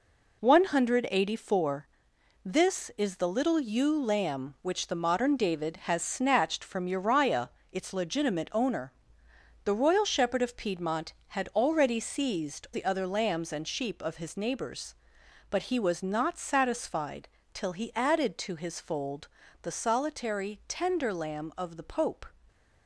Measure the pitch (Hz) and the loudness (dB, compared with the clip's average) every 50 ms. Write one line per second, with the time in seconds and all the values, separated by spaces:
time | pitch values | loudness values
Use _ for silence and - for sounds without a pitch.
0 | _ _ _ _ _ _ _ _ 214 233 285 349 381 381 - 277 254 233 240 247 | _ _ _ _ _ _ _ _ 6 8 8 8 8 6 4 2 4 4 4 2
1 | 240 - 196 190 202 190 220 - - - 214 185 160 143 139 143 - _ _ _ | 2 2 0 0 0 0 -2 -6 -2 0 2 2 2 0 -2 -4 -8 _ _ _
2 | _ _ _ _ _ _ _ _ _ 190 180 294 349 381 - - - - - - | _ _ _ _ _ _ _ _ _ 0 4 4 4 4 2 -2 -10 -12 -4 -2
3 | 208 202 185 - 180 175 185 240 302 330 330 320 269 214 208 240 277 294 311 302 | -2 -2 0 -2 -2 0 2 2 2 4 2 2 0 0 0 2 2 2 2 2
4 | 269 214 208 208 196 160 139 135 131 143 - _ - 185 180 - - - 185 170 | 2 0 2 2 2 0 -2 -4 -6 -8 -10 _ -6 -4 -4 -4 -4 -4 -4 0
5 | 170 170 175 190 247 285 294 254 220 175 165 147 156 160 160 - - - 175 170 | 2 2 2 4 4 2 4 4 2 2 2 0 -2 -6 -6 -6 -2 -2 -2 0
6 | - - - - 254 269 269 220 160 - - - - - - 190 180 180 185 190 | 0 -6 -2 0 2 4 4 4 4 2 -2 -8 -8 -8 -6 -4 -2 -2 -2 -2
7 | 180 214 247 285 285 240 156 120 120 - - _ _ _ - 185 - - - 190 | 0 2 4 4 4 4 2 0 -2 -4 -10 _ _ _ -10 -8 -8 -4 -4 -4
8 | 180 160 - 277 294 262 190 160 156 - - 220 254 269 220 143 127 135 _ _ | -4 -2 -2 0 0 2 0 0 -4 -2 0 0 0 2 0 -2 -6 -10 _ _
9 | _ _ - _ - - - - - - - - _ 208 202 214 262 311 359 415 | _ _ -20 _ -20 -20 -20 -20 -20 -20 -20 -6 _ 0 2 4 4 4 6 4
10 | 415 - - - 247 240 254 254 247 240 - - - 214 190 175 175 165 160 160 | 4 2 2 2 2 2 2 0 -2 -2 -4 -6 -4 -4 -4 -2 -2 -2 -2 -2
11 | 160 - - - _ - - 196 185 - _ 208 240 302 320 320 285 240 233 226 | -4 -8 -14 -20 _ -8 -6 -6 -6 0 _ 2 2 4 4 4 4 4 2 -2
12 | - - - - 277 262 214 165 156 143 - - - - - 240 - 190 190 190 | -4 -6 -4 -2 -2 0 0 -2 -4 -6 -8 -12 -16 -8 -8 -2 -2 0 0 0
13 | 190 185 190 208 226 214 170 165 165 - 160 147 156 - - - 262 220 170 _ | -2 -2 -2 0 0 0 0 -2 -4 -4 -6 -6 -6 -6 -6 -4 -4 -4 -6 _
14 | - 165 - - 170 156 - 196 208 233 269 240 156 127 135 - - - - _ | -6 -8 -6 -6 -10 -8 -6 -4 -4 -2 -2 -4 -6 -8 -8 -12 -14 -14 -16 _
15 | _ _ _ - - - - - - _ - 190 - - 254 247 214 175 175 - | _ _ _ -20 -20 -20 -20 -20 -8 _ -4 -4 -2 0 -2 2 2 2 0 0
16 | 196 190 202 220 262 339 339 - - - - 269 262 247 233 240 - - - 165 | -2 -2 0 0 0 -2 -2 -6 -6 0 2 2 2 2 0 -4 -6 -6 -4 -4
17 | 151 139 139 143 - - _ _ _ _ _ - - 185 170 175 233 - - 220 | -4 -4 -8 -12 -14 -18 _ _ _ _ _ -6 -6 -4 -4 -4 -8 -4 -2 -2
18 | 247 277 320 320 294 208 - - - - 180 147 170 170 - - - - 165 147 | 2 2 2 2 2 -2 -2 -6 -8 -8 -8 -6 -6 -8 -8 -10 -8 -6 -4 -4
19 | 139 139 139 147 - - _ _ - - - _ - 170 - - - 233 220 254 | -4 -4 -6 -10 -12 -20 _ _ -20 -20 -20 _ -10 -8 -8 -4 0 0 0 0
20 | 285 302 294 - 247 226 208 202 190 208 214 - - - - - 339 370 370 330 | 0 -4 -6 -6 -4 -4 -4 -2 -4 -6 -8 -12 -12 -12 -6 -2 0 0 0 0
21 | 285 226 190 170 156 156 151 151 151 160 - - 185 170 170 160 160 - - - | 0 0 -2 -2 -4 -4 -4 -6 -8 -8 -6 -6 -8 -6 -8 -14 -14 -6 -2 0
22 | 320 254 - _ - - - _ - - _ _ _ _ _ _ _ | 0 0 -2 _ -16 -20 -20 _ -20 -20 _ _ _ _ _ _ _